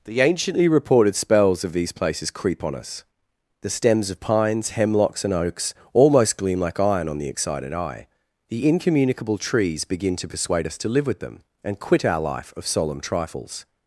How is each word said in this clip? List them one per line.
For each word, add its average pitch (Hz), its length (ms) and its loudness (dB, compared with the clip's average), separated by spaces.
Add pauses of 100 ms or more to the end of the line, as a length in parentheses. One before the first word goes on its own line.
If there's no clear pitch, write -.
The 113 160 -2
anciently 170 460 2
reported 131 480 4
spells 101 480 4
of 87 100 -6
these 87 180 -2
places 80 400 -4
creep - 320 -4
on 76 100 -4
us. - 300 -14 (580)
The 101 80 -8
stems 110 400 2
of 95 100 -8
pines, 110 520 0
hemlocks, 107 520 0
and 101 80 -2
oaks 87 440 -4 (180)
almost 131 440 6
gleam 92 220 -2
like 85 200 -4
iron 98 280 0
on 76 120 -6
the 71 100 -6
excited 69 420 -6
eye. 76 360 -8 (400)
The 117 180 -4
incommunicable 139 680 2
trees 92 480 -2
begin 92 320 -2
to 85 120 -10
persuade 82 400 -4
us 80 120 -10
to - 100 -6
live 139 200 0
with 117 100 -4
them, 58 240 -14 (220)
and 101 160 -6
quit - 240 0
our 87 160 0
life 71 360 -6
of - 80 -12
solemn 76 360 -2
trifles. - 680 -8 (200)